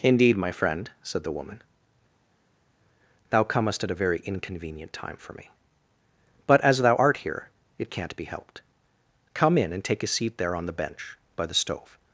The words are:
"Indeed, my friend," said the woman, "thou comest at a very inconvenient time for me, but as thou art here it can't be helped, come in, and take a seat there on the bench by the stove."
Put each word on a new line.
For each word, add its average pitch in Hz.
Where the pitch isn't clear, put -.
"Indeed, 123
my 90
friend," 90
said -
the 82
woman, 73
"thou 110
comest 107
at 95
a 90
very 90
inconvenient 85
time -
for -
me, -
but 139
as 135
thou 120
art 135
here -
it -
can't -
be 80
helped, -
come 165
in, 87
and 92
take -
a 110
seat -
there 90
on 87
the 85
bench -
by 85
the 80
stove." -